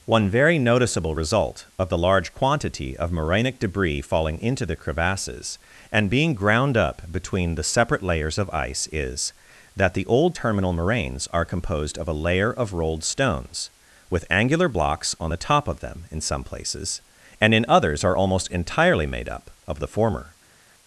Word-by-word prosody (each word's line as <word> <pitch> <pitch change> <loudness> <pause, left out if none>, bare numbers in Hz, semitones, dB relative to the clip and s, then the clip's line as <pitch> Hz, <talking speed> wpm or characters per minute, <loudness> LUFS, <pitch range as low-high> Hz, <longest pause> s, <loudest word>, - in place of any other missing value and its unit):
One 110 -4 +3
very 145 +8 +6
noticeable 120 - +2
result 80 -1 -1
of 95 -1 -2
the 90 - 0
large 90 0 +2
quantity 130 - -2
of 85 0 -4
morainic 90 +10 0
debris 90 - -1
falling 80 +3 -2
into 120 +5 -2
the - - -5
crevasses, 90 +4 -3 0.3
and 105 -2 +3
being 150 - +3
ground 115 +6 +3
up 110 - +1
between 90 -1 -3
the 80 - -5
separate 115 -4 +2
layers 80 -1 -1
of 100 - -2
ice, - - -2
is, 65 -1 -3 0.4
that 95 -2 +2
the 95 - -2
old 165 - +3
terminal 100 - 0
moraines 70 -6 -1
are 85 0 0
composed 75 -5 -5
of - - -8
a 80 -2 -3
layer 90 +8 +1
of 120 -6 -4
rolled 80 -2 -3
stones, 80 0 -1 0.4
with - - -2
angular 135 - +4
blocks - - -1
on 80 - -5
the 85 - -3
top 145 +4 +1
of - - -5
them 90 -1 -13
in 80 - -8
some 70 -3 -2
places, - - -5 0.4
and 110 +1 +7
in 110 +2 +5
others 155 - +4
are 90 +1 +3
almost 95 -1 +1
entirely 85 -3 +2
made - - -7
up - - -11 0.2
of - - -8
the - - -6
former. - - -2
95 Hz, 175 wpm, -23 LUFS, 80-115 Hz, 0.4 s, and